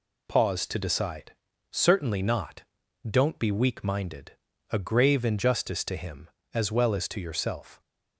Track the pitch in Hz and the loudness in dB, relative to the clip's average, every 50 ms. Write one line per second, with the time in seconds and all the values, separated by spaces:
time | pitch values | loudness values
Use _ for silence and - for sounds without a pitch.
0 | _ _ _ _ _ - - 131 113 101 95 92 - - - 104 95 90 - - | _ _ _ _ _ 0 2 2 2 4 0 -4 -4 -4 -4 -4 -2 -2 -2 -2
1 | 107 90 80 78 - - - _ _ _ _ _ _ _ - - - 170 190 190 | -2 -4 -4 -10 -14 -18 -20 _ _ _ _ _ _ _ -4 2 4 4 4 4
2 | 151 120 104 95 95 107 120 107 80 - - - - _ _ _ _ _ _ _ | 2 -2 0 0 0 0 0 0 -2 -6 -12 -20 -20 _ _ _ _ _ _ _
3 | - 113 98 127 135 160 - _ 120 104 101 104 123 131 - - - 101 98 101 | -10 0 2 4 4 4 0 _ -2 0 2 2 0 0 0 -2 -4 -2 -2 -2
4 | 98 87 78 71 71 - - _ _ _ _ _ _ _ - 104 92 - 113 120 | -4 -4 -8 -10 -12 -16 -20 _ _ _ _ _ _ _ -4 -4 -2 2 4 4
5 | 131 143 143 127 117 117 110 101 - 123 123 - - - 90 - - - 95 82 | 6 6 4 2 2 0 0 2 2 2 2 0 -2 -6 -6 -6 -4 -6 -6 -6
6 | 87 85 73 69 80 - _ _ _ _ - 117 107 95 110 120 123 117 104 95 | -6 -8 -10 -12 -16 -20 _ _ _ _ -4 -2 -2 0 2 2 2 2 2 0
7 | - - - 104 87 82 80 - - 117 90 73 - - - _ _ _ _ _ | -4 -4 -6 -6 -6 -4 -6 -4 -4 -4 -6 -6 -10 -18 -20 _ _ _ _ _
8 | _ _ _ | _ _ _